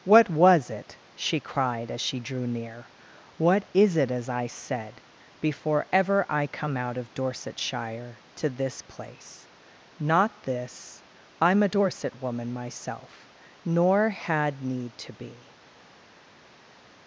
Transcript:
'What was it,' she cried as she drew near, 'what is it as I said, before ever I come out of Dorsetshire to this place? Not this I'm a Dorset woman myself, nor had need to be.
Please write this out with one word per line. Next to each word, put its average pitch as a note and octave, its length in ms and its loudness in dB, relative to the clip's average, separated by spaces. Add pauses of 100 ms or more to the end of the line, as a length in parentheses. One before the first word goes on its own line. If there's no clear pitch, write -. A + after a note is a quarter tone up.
'What A3 260 6
was E3+ 400 6
it,' G#2 280 -10 (160)
she - 260 -2
cried A#2+ 520 -2
as A#2 100 -6
she - 180 -4
drew B2 280 -4
near, A#2 440 -6 (460)
'what F3+ 360 2
is F#3+ 220 6
it C#3 140 4
as B2 200 -2
I B2 180 -2
said, A2+ 560 -8 (360)
before D3+ 520 0
ever F#3+ 380 2
I D3 180 0
come D3 280 -4
out B2 220 -4
of A#2+ 160 -8
Dorsetshire A#2+ 1080 -6 (140)
to D3+ 140 -2
this C3 320 -4
place? - 680 -18 (520)
Not E3 440 0
this - 600 -8 (360)
I'm F#3+ 220 4
a G3+ 80 2
Dorset F3+ 520 0
woman A#2+ 300 -4
myself, B2 760 -10 (340)
nor F#3 460 4
had D3+ 540 -2
need B2+ 360 -4
to - 140 -14
be. A#2+ 420 -16 (1500)